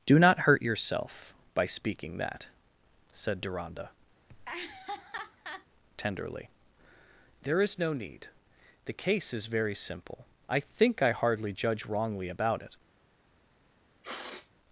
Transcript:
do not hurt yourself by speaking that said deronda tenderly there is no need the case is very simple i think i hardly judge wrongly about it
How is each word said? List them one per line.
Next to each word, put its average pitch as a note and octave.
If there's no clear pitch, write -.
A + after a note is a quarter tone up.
do C#3+
not F3
hurt D3
yourself -
by F2+
speaking -
that -
said G2
deronda F2
tenderly E2+
there D#3+
is G3+
no E3
need F#2
the -
case -
is G#2+
very A2
simple -
i C3
think -
i B2
hardly A2
judge A2+
wrongly G#2
about G#2+
it -